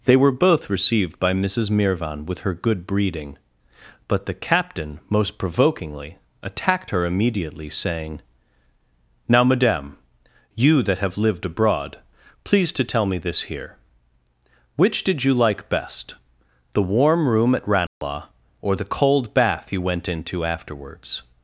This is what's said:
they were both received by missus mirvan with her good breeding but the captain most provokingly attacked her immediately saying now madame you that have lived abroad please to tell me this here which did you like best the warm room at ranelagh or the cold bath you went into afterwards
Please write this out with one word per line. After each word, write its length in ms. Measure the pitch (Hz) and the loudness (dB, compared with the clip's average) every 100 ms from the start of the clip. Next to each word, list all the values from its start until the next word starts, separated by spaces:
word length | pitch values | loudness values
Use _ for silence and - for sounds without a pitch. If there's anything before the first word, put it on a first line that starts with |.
they 100 | - | 6
were 160 | 131 139 | 6 4
both 380 | 127 185 165 - | 4 2 2 0
received 500 | 95 - 113 87 - | -2 0 0 0 0
by 140 | 92 | 0
missus 360 | 95 98 - 104 | 2 0 -2 0
mirvan 560 | 104 101 87 78 76 | 2 2 0 -4 -8
with 140 | 78 90 | -8 -4
her 160 | 104 | -4
good 320 | 82 113 101 90 | -2 -2 -2 -2
breeding 500 | 98 101 80 73 69 _ _ _ _ - _ - | -2 -2 -4 -12 -16 _ _ _ _ -20 _ -2
but 180 | 98 | -2
the 80 | - | -2
captain 680 | - - 175 175 - 76 76 _ | -8 -2 -2 -2 -8 -8 -10 _
most 280 | 104 101 - | -2 -2 -4
provokingly 800 | 92 80 147 156 80 73 73 85 _ _ | -4 2 2 0 -10 -10 -14 -16 _ _
attacked 500 | - - - 185 - | -12 -4 -2 -4 -2
her 140 | 95 | -2
immediately 640 | 87 90 117 104 80 80 76 | 0 2 0 0 -6 -8 -8
saying 540 | - 95 82 78 78 _ _ _ _ _ _ _ _ _ _ - | -4 -4 -4 -6 -10 _ _ _ _ _ _ _ _ _ _ 2
now 160 | 120 | 4
madame 540 | 123 127 120 82 71 - _ _ _ _ _ | 4 4 2 2 -6 -16 _ _ _ _ _
you 280 | - 135 156 | 0 4 4
that 160 | 104 90 | 2 0
have 180 | 95 104 | -2 0
lived 260 | 110 87 | 0 0
abroad 540 | 92 85 110 80 71 - _ _ - _ | -6 0 2 2 -4 -12 _ _ -20 _
please 280 | - 202 180 | 0 2 2
to 120 | - | -2
tell 200 | 123 117 | -2 0
me 140 | 98 92 | 0 -2
this 240 | 87 82 - | -4 -4 -6
here 240 | 71 67 - _ _ _ _ _ _ _ _ _ - | -10 -10 -18 _ _ _ _ _ _ _ _ _ 0
which 280 | 190 - | 2 2
did 220 | - 156 131 | -2 0 2
you 80 | |
like 340 | 123 113 101 - | 4 2 2 -2
best 460 | 85 - - - - _ _ _ _ _ | -4 -4 -12 -14 -18 _ _ _ _ _
the 100 | - | -2
warm 460 | 92 107 147 165 147 | 2 2 4 2 2
room 260 | 110 120 | 2 2
at 140 | 127 - | 0 2
ranelagh 640 | 101 87 _ 71 73 - _ _ _ | 0 0 _ -8 -8 -12 _ _ _
or 140 | 101 95 | -2 -2
the 200 | 101 - | -2 2
cold 380 | 139 143 120 | 2 2 2
bath 360 | 131 113 82 - | 2 2 0 -4
you 120 | 98 | -4
went 260 | 90 90 82 | -2 -2 -2
into 380 | 82 78 90 82 | -6 -4 -4 -2
afterwards 800 | 82 - 73 69 - - - - _ | -4 -8 -14 -14 -12 -8 -8 -10 _